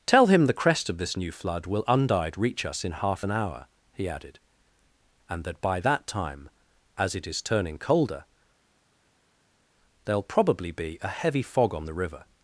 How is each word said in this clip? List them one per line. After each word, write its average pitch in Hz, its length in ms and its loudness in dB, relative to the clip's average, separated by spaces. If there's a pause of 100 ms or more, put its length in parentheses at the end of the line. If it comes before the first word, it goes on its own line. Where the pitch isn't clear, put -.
"Tell 254 220 8
him 180 200 8
the 120 60 2
crest - 360 2
of 85 80 -4
this 90 200 -4
new 87 160 -4
flood 87 340 -6
will 101 200 -2
undyed 117 520 2
reach 120 280 -2
us - 180 -6
in 90 80 -4
half 98 320 -2
an 98 80 -2
hour," 95 340 -4 (260)
he 98 160 -6
added; 78 300 -10 (920)
"and 87 160 -6
that 82 180 -8
by 92 180 0
that 139 260 0
time, 71 440 -6 (480)
as 95 180 0
it 95 100 -8
is 80 160 -8
turning 87 360 -2
colder, 135 480 0 (1800)
there'll 104 180 0
probably 90 480 0
be 82 300 -6
a 95 60 -4
heavy 143 340 -2
fog 113 320 2
on 78 120 -6
the 80 80 -8
river." 85 300 -6 (200)